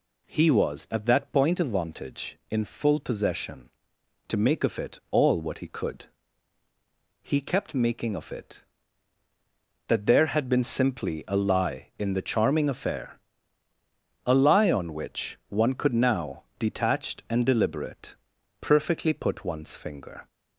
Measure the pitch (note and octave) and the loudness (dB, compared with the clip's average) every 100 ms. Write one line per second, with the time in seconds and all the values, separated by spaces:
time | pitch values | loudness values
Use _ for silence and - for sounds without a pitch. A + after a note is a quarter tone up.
0 | _ _ _ - E3 A#2 D#2+ D2 - A2+ | _ _ _ 2 4 4 2 -2 -6 -4
1 | G#2+ C3 - C#3+ C#3+ F3 D3 G2 E2 - | 2 2 2 2 2 0 -2 -2 -4 -8
2 | C2 - - - _ A2 G#2 - D3 D3 | -12 -10 -12 -14 _ -4 -4 0 0 0
3 | - G#2+ G2 E2+ - C#2+ B1 _ _ _ | -2 0 0 -2 -8 -12 -18 _ _ _
4 | _ _ - G#2 A2+ D#3+ A#2+ - C#2+ - | _ _ -4 0 2 2 -2 -2 -8 -10
5 | _ A2 D3 F2+ D#2 D2+ E2+ - F2 - | _ 2 2 2 -4 -8 -10 -6 -6 -6
6 | - _ _ _ _ _ _ _ _ _ | -20 _ _ _ _ _ _ _ _ _
7 | _ _ - C#3 - F#3+ - C3+ A#2 A#2 | _ _ -2 -2 0 -2 -2 -2 0 -2
8 | A#2 F#2+ - A1+ - - _ _ _ _ | -4 -6 -6 -12 -12 -20 _ _ _ _
9 | _ _ _ _ _ _ _ _ - A2+ | _ _ _ _ _ _ _ _ -2 0
10 | G#2 B2+ D#3 D#3 C3 B2+ A#2+ - C3+ C3 | 4 4 4 0 2 0 2 0 0 0
11 | F#2+ D#2+ - G2+ G2 F#2 F2 C2+ - - | -4 -4 -2 0 2 2 0 -4 -14 -6
12 | G2+ F#2+ - A#2 A#2 D#3 D3 B2+ F#2 C#2+ | -2 -2 -2 0 2 2 0 -2 -4 -4
13 | A#1 - _ _ _ _ _ _ _ _ | -10 -18 _ _ _ _ _ _ _ _
14 | _ _ - C3+ C#3 F#3 G#3+ A2 E2+ D#2 | _ _ 2 4 6 6 4 2 -2 -6
15 | D2+ - - - _ G2+ A#2 C3 C#3+ A#2 | -6 -8 -10 -12 _ 0 0 2 0 2
16 | B2 G2 D2 C2+ _ _ A2 - A#2 C#3 | 2 2 -4 -10 _ _ -4 0 -2 -2
17 | - - _ A#2 B2 A#2+ F#2 D2+ C2+ - | -4 -12 _ 0 2 2 0 -2 -8 -10
18 | - - _ _ _ _ - D3+ - E3 | -20 -20 _ _ _ _ 2 2 2 -4
19 | D#3+ D#3 G#2+ - F#2 D#2+ D#2 - - C#2+ | -2 -2 -4 -4 -6 -8 -6 -8 -8 -12
20 | - - - _ _ | -14 -16 -18 _ _